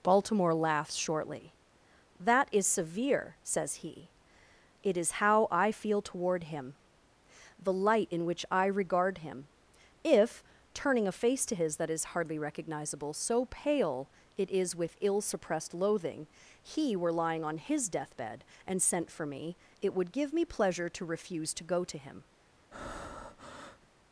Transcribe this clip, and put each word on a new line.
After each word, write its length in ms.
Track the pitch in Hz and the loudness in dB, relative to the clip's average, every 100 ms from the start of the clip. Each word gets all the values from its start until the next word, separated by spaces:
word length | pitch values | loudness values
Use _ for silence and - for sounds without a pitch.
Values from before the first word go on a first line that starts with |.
Baltimore 520 | 175 196 196 214 175 | 6 4 4 2 4
laughs 400 | 160 160 151 156 | 4 2 0 -2
shortly. 580 | - - 156 - 143 160 _ _ _ _ - _ _ | -4 -2 -2 -4 -10 -14 _ _ _ _ -20 _ _
"That 300 | 180 247 277 | 4 4 4
is 140 | 208 | 4
severe," 720 | 185 - 160 175 277 208 - - | 4 2 -2 -2 2 0 0 -12
says 320 | - - 147 | -4 -2 -2
he. 340 | - 165 - - _ _ - - - _ _ | -6 -10 -14 -20 _ _ -20 -20 -20 _ _
"It 160 | 196 180 | 0 2
is 220 | 160 - | 0 4
how 280 | 208 214 220 | 6 6 6
I 200 | 175 208 | 4 2
feel 300 | - 214 208 | 0 0 0
toward 440 | - 185 180 180 | -2 -2 0 0
him; 300 | 156 156 131 139 _ _ _ _ _ - - - | -2 -8 -8 -14 _ _ _ _ _ -20 -20 -4
the 140 | 185 | -2
light 360 | 185 202 220 190 | 2 4 4 2
in 160 | 170 | 0
which 200 | 170 175 - | 0 -2 0
I 180 | 185 190 | 2 2
regard 500 | 196 180 180 185 180 | 2 2 2 2 -2
him. 320 | 156 123 143 _ _ - - _ | -12 -12 -16 _ _ -20 -20 _
If," 400 | 320 240 226 - - - _ | 6 6 6 2 -20 -20 _
turning 320 | - 285 247 | -4 2 2
a 60 | 196 | 2
face 340 | - 233 262 - | 2 2 2 0
to 80 | |
his 240 | 180 160 - | 0 0 0
that 120 | 160 | -2
is 240 | 160 - | -2 -2
hardly 240 | 175 160 156 | -2 -2 -4
recognizable, 800 | 151 - 160 151 151 151 143 | -4 -6 -8 -6 -6 -6 -6
so 320 | 156 - 233 254 | -6 0 0 0
pale 640 | - 285 294 175 127 139 - - - | -4 0 2 2 0 -8 -16 -12 -6
it 140 | 190 | -2
is 260 | 190 180 165 | 0 0 -2
with 220 | 165 - | -4 -2
ill 220 | 202 202 | 0 0
suppressed 500 | 202 - - 160 - | -2 -8 -4 -6 -4
loathing, 540 | 175 196 214 160 107 156 - - - | -2 0 2 -2 -8 -14 -18 -20 -20
"he 340 | - - 294 | -8 -2 0
were 180 | 190 170 | 2 0
lying 300 | 165 165 160 | 2 0 0
on 140 | 156 156 | -4 -6
his 320 | - 302 220 | -2 -2 0
deathbed 560 | 156 135 - 113 120 - - - | -4 -6 -8 -10 -10 -16 -18 -4
and 160 | 185 | 0
sent 280 | - 180 - | 2 0 -4
for 140 | - | -6
me, 320 | 151 135 156 180 - _ | -8 -6 -10 -12 -20 _
it 140 | 202 | -2
would 180 | 185 180 | 0 -2
give 180 | 262 285 | -2 -2
me 140 | 320 | 0
pleasure 460 | 330 - 196 175 170 | -2 2 0 2 -6
to 160 | - 165 | -6 -6
refuse 480 | 165 - 170 156 | -6 -6 -6 -6
to 100 | - | -8
go 200 | 170 180 | -2 -2
to 120 | 180 156 | -2 -10
him." 280 | 135 95 - _ _ _ _ - - - - - - - - - - - - _ _ | -14 -18 -20 _ _ _ _ -14 -12 -12 -12 -14 -16 -18 -20 -18 -18 -20 -20 _ _